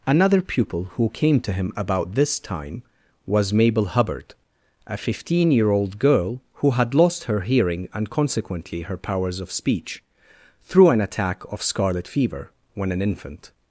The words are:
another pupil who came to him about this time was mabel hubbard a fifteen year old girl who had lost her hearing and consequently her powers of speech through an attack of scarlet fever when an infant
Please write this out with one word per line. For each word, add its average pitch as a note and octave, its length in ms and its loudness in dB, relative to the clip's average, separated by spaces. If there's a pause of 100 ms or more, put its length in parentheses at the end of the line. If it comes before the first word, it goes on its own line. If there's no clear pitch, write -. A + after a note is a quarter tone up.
another F#3 340 4
pupil F#2 540 -2
who A2+ 140 2
came D3 320 2
to G2 120 -4
him F#2 240 -2
about F#2+ 380 -2
this C#3+ 240 0
time D#2+ 420 -8 (460)
was G2+ 260 0
mabel A2+ 320 4
hubbard F2+ 480 -2 (540)
a G2+ 100 -6
fifteen E3+ 540 0
year A2+ 180 4
old G2+ 300 0
girl B2 420 2 (120)
who C#3+ 180 0
had A#2+ 240 -2
lost F3 300 2
her G#2+ 160 -2
hearing F#2 520 0
and G#2+ 160 -4
consequently F#2+ 720 -4
her F#2 160 -8
powers F#2 420 -4
of F2+ 120 -10
speech - 520 -4 (600)
through F#3 260 6
an A#2 120 4
attack F#2+ 500 -4
of G#2 100 -8
scarlet F#2 460 -2
fever G#2 440 -2 (220)
when G2 180 -2
an F#2 100 0
infant F#2+ 500 -4 (180)